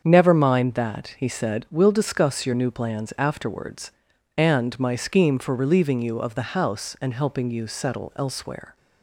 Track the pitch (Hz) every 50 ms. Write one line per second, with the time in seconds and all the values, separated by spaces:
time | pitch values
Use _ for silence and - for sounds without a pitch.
0 | _ 165 170 175 170 180 170 156 139 135 127 127 123 127 113 - 117 110 104 -
1 | - - - - 139 120 - - - 110 104 117 - _ - 156 190 208 202 220
2 | 208 - - - 165 143 - - - 135 120 123 127 123 - - 120 113 110 107
3 | 110 - - - 135 147 151 - - 113 - - - - - - - - _ _
4 | _ _ _ _ _ _ _ - 156 165 151 127 120 123 117 - 131 123 123 123
5 | - - - 190 180 151 135 127 - - 131 117 135 139 175 190 170 143 135 120
6 | 117 117 113 113 - 120 113 - 123 - - 185 170 117 101 107 - - - _
7 | 131 131 117 120 147 135 - 139 123 123 117 117 113 107 - - - 135 113 107
8 | 98 - _ - 139 131 - - - - - - - - _ _ _ _ _ _